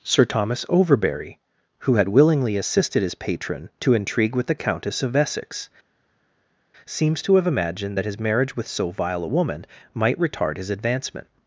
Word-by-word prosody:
Sir 130 - +5
Thomas 115 +2 -2
Overbury, 175 - +2 0.4
who 130 - +2
had 100 -3 +3
willingly 135 -3 +5
assisted 100 - +1
his - - -3
patron - - -6
to 125 - +4
intrigue 110 +2 0
with 125 0 -1
the 165 - +1
Countess - - -3
of 130 -1 -3
Essex, 150 +1 -1 1.2
seems 155 -1 0
to 195 - +4
have 185 -1 +5
imagined 100 - -2
that 95 - 0
his 105 0 -6
marriage 115 +5 0
with 115 -1 -5
so 85 - -3
vile 85 0 -4
a - - -6
woman - - -2 0.3
might - - +1
retard - - -1
his 95 +2 -8
advancement. 115 +6 -4
120 Hz, 165 wpm, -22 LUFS, 100-140 Hz, 1.2 s, Sir